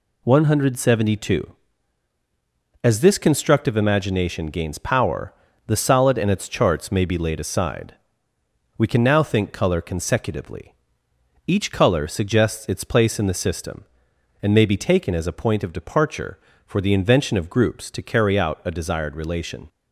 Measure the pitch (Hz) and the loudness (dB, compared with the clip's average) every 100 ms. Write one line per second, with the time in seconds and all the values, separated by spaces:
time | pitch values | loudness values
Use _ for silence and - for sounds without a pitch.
0 | _ _ - 139 151 147 139 123 - 113 | _ _ 2 4 4 2 0 0 0 2
1 | 107 104 - 90 - - _ _ _ _ | 2 0 0 -2 -2 -18 _ _ _ _
2 | _ _ _ _ _ _ _ _ 120 107 | _ _ _ _ _ _ _ _ 0 4
3 | 175 - 180 143 - 143 - 107 104 101 | 4 4 2 2 2 2 2 0 2 0
4 | 98 92 90 - 78 82 80 76 - 131 | 0 -2 -2 -4 -6 -4 -6 -8 -2 0
5 | 104 50 - _ _ _ - 107 - 131 | 0 -2 -8 _ _ _ -4 -2 2 4
6 | 135 120 101 95 - - 107 78 - 95 | 4 2 0 -2 -4 0 0 0 -2 -2
7 | 90 87 82 76 73 - 85 50 - _ | 0 -2 -2 -4 -4 -2 -4 -6 -16 _
8 | _ _ _ _ _ _ _ - 113 120 | _ _ _ _ _ _ _ -2 0 2
9 | 120 151 147 113 101 - 95 87 - 90 | 4 2 2 -2 -2 -2 -2 -2 -4 -8
10 | - 123 - 71 62 52 - _ _ _ | -2 -4 -4 -10 -12 -16 -18 _ _ _
11 | _ _ _ _ - 196 - - 143 85 | _ _ _ _ -2 -2 -2 2 2 2
12 | 73 - 101 110 110 - - 95 - 123 | -2 -4 0 4 2 0 -6 -6 0 2
13 | 113 - 98 90 101 85 - - - _ | 2 0 -2 0 -4 -4 -10 -14 -20 _
14 | _ _ _ _ 104 107 107 98 - 185 | _ _ _ _ 2 4 4 2 2 0
15 | - 87 82 - 117 107 95 - - 151 | 2 -2 -4 -2 -2 -2 -4 -8 -4 0
16 | 156 - 50 - _ _ _ 107 95 98 | 0 -4 -12 -14 _ _ _ -2 2 2
17 | 92 131 - 101 82 127 98 - - - | 4 2 2 -4 -2 0 0 -2 -14 -14
18 | - 120 104 98 82 76 90 85 80 82 | -4 0 0 0 -2 -4 -6 -6 -4 -4
19 | 76 73 80 87 82 60 - _ _ | -6 -8 -6 -6 -8 -12 -18 _ _